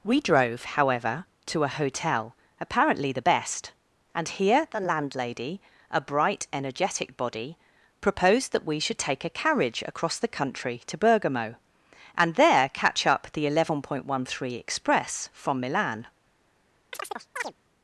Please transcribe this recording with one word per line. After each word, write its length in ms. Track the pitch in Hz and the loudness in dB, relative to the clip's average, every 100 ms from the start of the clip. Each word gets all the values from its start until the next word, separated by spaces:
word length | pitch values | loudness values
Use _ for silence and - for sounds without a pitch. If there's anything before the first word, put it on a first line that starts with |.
We 160 | 196 277 | 2 0
drove, 440 | 254 147 123 120 | 4 4 4 -2
however, 600 | - - 139 123 117 135 - _ | -4 2 2 2 -2 -4 -8 _
to 180 | - 165 | -6 -2
a 120 | 143 | -2
hotel, 600 | 139 139 - 165 120 110 _ _ _ | 0 -4 -2 0 0 -2 _ _ _
apparently 520 | - 240 294 - 139 | -4 2 2 2 -2
the 100 | 127 | 0
best; 540 | 175 131 - - - _ _ _ _ | 2 2 0 -8 -10 _ _ _ _
and 140 | 170 165 | -6 -6
here 360 | - 196 254 - | 0 4 4 2
the 80 | 220 | -4
landlady, 840 | 185 156 143 131 120 120 123 196 _ _ _ | -2 -2 -2 -4 -6 -6 -8 -8 _ _ _
a 80 | 160 | -4
bright 480 | 143 143 165 - - | 0 0 0 0 -6
energetic 640 | 143 135 - 185 - - - | -6 -6 -2 -2 -2 -8 -6
body, 400 | 123 113 127 170 _ _ _ _ | -6 -6 -10 -14 _ _ _ _
proposed 540 | 202 - 180 226 - | -2 4 4 4 2
that 120 | - | -4
we 140 | 160 151 | -2 -4
should 200 | - 226 | -2 -4
take 260 | - 135 | -2 -2
a 100 | 170 | -4
carriage 480 | - 208 240 127 - | -2 0 2 0 -2
across 320 | - - 165 - | -10 -4 -4 -2
the 140 | 233 | -4
country 520 | - 135 - 127 120 - | -2 -4 -2 -6 -6 -10
to 100 | 156 | 2
Bergamo, 600 | 220 220 156 127 110 120 _ _ _ - - - | 4 4 2 -2 -4 -10 _ _ _ -20 -8 0
and 180 | 170 | 2
there 340 | 156 226 170 135 | 6 6 6 4
catch 360 | - 190 - | 2 0 2
up 280 | 160 139 - | 2 2 0
the 160 | - 147 | -2 0
eleven 340 | 151 160 147 | 2 2 -2
point 240 | - 139 120 | -2 -6 -4
one 180 | 135 | -4
three 300 | 127 - 131 | -4 -6 -6
Express 760 | 123 - - - 247 - - - | -6 -8 -4 2 2 0 -8 -10
from 280 | - - 135 | -6 -2 -2
Milan. 460 | 123 175 170 110 117 _ _ _ _ _ _ _ _ - - - - 508 466 - _ _ | 0 -2 -2 -4 -12 _ _ _ _ _ _ _ _ -14 -10 -12 -12 -10 -10 -12 _ _